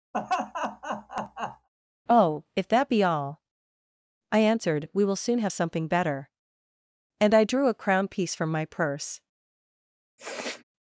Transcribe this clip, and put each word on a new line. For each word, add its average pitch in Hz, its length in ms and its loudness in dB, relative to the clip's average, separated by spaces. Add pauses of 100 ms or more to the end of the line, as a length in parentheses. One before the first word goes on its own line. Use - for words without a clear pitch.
(2000)
"Oh, 170 360 4 (100)
if 196 140 -2
that 254 180 2
be 214 160 2
all," 151 380 -2 (880)
I 214 80 4
answered, 202 540 0
"we 202 100 2
will 196 140 0
soon 240 220 -2
have 208 140 -2
something 165 380 -4
better;" 156 400 -2 (880)
and 208 140 4
I 220 120 8
drew 262 240 0
a 220 60 0
crown 190 340 0
piece - 260 -4
from 160 180 -2
my 160 140 -2
purse. - 560 -4 (1700)